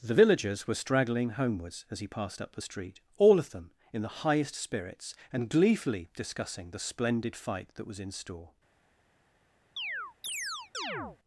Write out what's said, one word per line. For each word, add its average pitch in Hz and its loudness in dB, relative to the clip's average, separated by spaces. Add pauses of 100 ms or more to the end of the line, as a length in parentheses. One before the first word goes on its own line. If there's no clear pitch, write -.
The 113 0
villagers 156 6
were 113 -2
straggling 120 2
homewards 110 -2
as 98 -8
he 107 -6
passed 101 -8
up - -10
the 107 -8
street, 95 -10 (180)
all 202 10
of - -4
them 85 -14 (220)
in 113 -2
the - -8
highest 151 2
spirits, - -8 (160)
and 120 -2
gleefully 147 4
discussing - -8
the 98 -10
splendid 117 -2
fight - -6
that 107 -10
was 104 -10
in 98 -8
store. 85 -12 (2750)